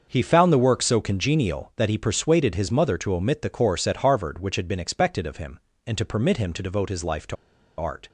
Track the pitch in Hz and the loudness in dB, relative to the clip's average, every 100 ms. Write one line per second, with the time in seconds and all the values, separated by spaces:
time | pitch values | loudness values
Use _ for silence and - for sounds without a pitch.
0 | _ 131 113 165 180 139 127 117 - 113 | _ -2 4 6 6 6 4 2 2 0
1 | - 98 131 160 101 69 - - 107 107 | 0 -2 0 2 0 -2 -8 -2 0 0
2 | 113 - - 170 131 85 95 120 160 87 | 0 -2 2 2 2 0 0 0 0 0
3 | 104 90 101 156 98 - 117 85 - 92 | -2 -2 0 -2 -4 0 2 2 -2 0
4 | 131 131 80 82 95 101 87 92 85 - | 2 2 -2 -6 -4 -4 -4 -6 -6 -2
5 | 175 - 78 67 76 - _ _ - 107 | -2 -2 -8 -8 -12 -14 _ _ -6 -4
6 | 113 107 143 202 92 82 92 101 95 92 | -2 0 0 0 -2 -4 -4 -2 -2 -4
7 | 82 78 - - _ _ _ - 82 64 | -4 -6 -6 -14 _ _ _ -6 -6 -6
8 | - | -16